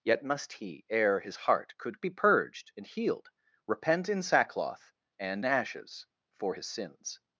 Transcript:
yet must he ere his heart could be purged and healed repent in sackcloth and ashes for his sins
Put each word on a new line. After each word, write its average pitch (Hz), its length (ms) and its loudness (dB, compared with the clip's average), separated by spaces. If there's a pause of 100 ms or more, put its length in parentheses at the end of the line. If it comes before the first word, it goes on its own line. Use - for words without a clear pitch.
yet 113 200 2
must 143 300 -4
he - 360 -12
ere 104 300 4
his 101 160 -10
heart - 420 0
could - 240 -8
be 185 80 0
purged 180 680 2
and 101 80 -12
healed - 440 -4 (380)
repent 165 420 0
in 196 140 -2
sackcloth 117 680 0 (280)
and 98 260 -4
ashes - 600 -2 (240)
for 95 240 -4
his - 140 -10
sins - 540 -10 (180)